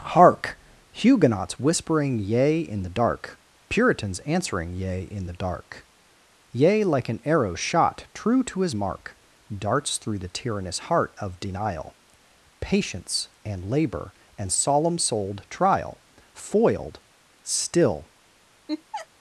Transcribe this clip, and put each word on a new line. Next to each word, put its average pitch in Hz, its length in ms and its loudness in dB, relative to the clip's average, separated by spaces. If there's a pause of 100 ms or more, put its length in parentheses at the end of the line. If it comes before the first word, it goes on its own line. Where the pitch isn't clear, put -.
Hark! - 540 6 (340)
Huguenots 139 640 4
whispering 143 600 0
yea 123 400 2
in 107 220 -6
the 87 80 -6
dark, 98 500 -2 (300)
Puritans 180 520 0
answering 107 520 -4
yea 92 300 -4
in 98 240 -8
the 87 80 -10
dark! - 520 -8 (640)
Yea 180 300 4
like 151 280 0
an 113 140 -4
arrow 135 300 2
shot - 580 0
true 247 320 0
to 190 180 -4
his 170 120 0
mark, 101 460 -6 (360)
Darts 107 440 -2
through 104 220 -6
the 90 100 -8
tyrannous 98 580 -6
heart - 320 0
of 90 220 -10
Denial. 98 540 -6 (680)
Patience - 680 -4 (160)
and 95 200 -8
Labor 127 480 -2 (240)
and 95 160 -4
solemn 160 460 2
souled 101 500 -2
Trial, 170 540 0 (300)
Foiled, 110 640 0 (440)
still 107 680 0 (1120)